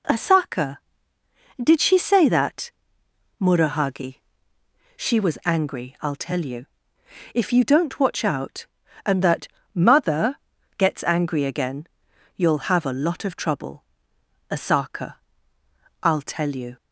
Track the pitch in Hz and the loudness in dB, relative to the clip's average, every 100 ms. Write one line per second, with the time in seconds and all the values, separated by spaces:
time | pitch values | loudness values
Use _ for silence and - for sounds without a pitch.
0 | - 226 - 370 - - 139 139 _ _ | -2 -4 4 2 2 -4 -4 -6 _ _
1 | _ _ _ _ _ - 240 320 - 370 | _ _ _ _ _ -4 2 2 4 2
2 | - 392 302 160 139 - - _ _ _ | 4 4 6 4 0 -6 -14 _ _ _
3 | _ _ _ _ 180 175 156 147 139 - | _ _ _ _ 2 2 2 0 -4 -4
4 | 131 - _ _ _ _ _ _ _ - | -12 -12 _ _ _ _ _ _ _ -10
5 | - 226 190 - 175 165 151 127 123 _ | -2 0 0 -2 -2 -2 -2 -6 -12 _
6 | 143 143 - 180 147 123 131 _ _ _ | -6 -6 -6 -6 -4 -8 -12 _ _ _
7 | _ - - 247 196 247 - 294 320 - | _ -20 -6 -4 2 2 4 4 2 0
8 | 277 - 208 139 139 - - _ _ - | 0 0 -2 -2 -6 -12 -20 _ _ -8
9 | - 190 170 - - _ _ 175 190 285 | -2 2 2 2 -4 _ _ 2 4 4
10 | 208 151 214 285 _ _ _ - 190 - | 2 -2 -2 -4 _ _ _ -2 -2 0
11 | - 170 170 156 139 135 127 139 165 _ | -2 0 0 0 -2 -2 -6 -6 -12 _
12 | _ _ _ - 170 151 - 180 147 131 | _ _ _ -2 0 0 0 0 0 -4
13 | 156 170 202 - - 147 - 143 _ _ | -4 -4 -8 -6 -6 -4 -8 -14 _ _
14 | _ _ _ _ _ 123 - 147 139 - | _ _ _ _ _ -8 -2 -2 -2 -10
15 | - - _ _ _ _ _ _ _ _ | -12 -12 _ _ _ _ _ _ _ _
16 | 170 156 - - 147 131 123 123 _ | -2 -2 -4 -6 -6 -6 -10 -12 _